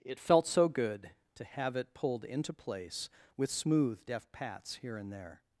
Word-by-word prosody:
It 130 - -8
felt 165 -2 +7
so 170 +1 +7
good 105 - -2 0.2
to - - -11
have 130 +1 -4
it 125 0 -4
pulled 120 -3 -2
into 150 +6 -4
place 90 - -7 0.3
with 135 0 0
smooth, 150 -8 +2
deft - - -6
pats - - -8
here 120 -4 -8
and 100 -1 -9
there. 90 -5 -13
125 Hz, 180 wpm, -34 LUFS, 105-150 Hz, 0.3 s, felt